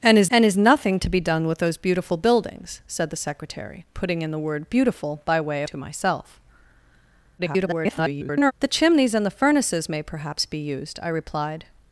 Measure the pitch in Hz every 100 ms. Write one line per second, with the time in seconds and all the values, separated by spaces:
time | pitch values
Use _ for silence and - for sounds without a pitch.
0 | 233 220 185 233 220 190 214 294 202 190
1 | 185 185 170 160 160 160 170 160 185 180
2 | - 170 226 240 - - 180 - - -
3 | 160 160 - 147 151 - 101 - - -
4 | 185 170 160 156 156 151 156 240 262 -
5 | 147 147 - 165 151 147 147 143 131 -
6 | 190 160 - - _ _ _ _ _ _
7 | _ _ _ _ 175 143 180 165 160 -
8 | 147 143 143 147 285 - - - 320 320
9 | 254 214 202 - 277 294 - 170 160 151
10 | 151 156 151 151 - 156 147 139 147 -
11 | 170 160 - 151 151 156 - _ _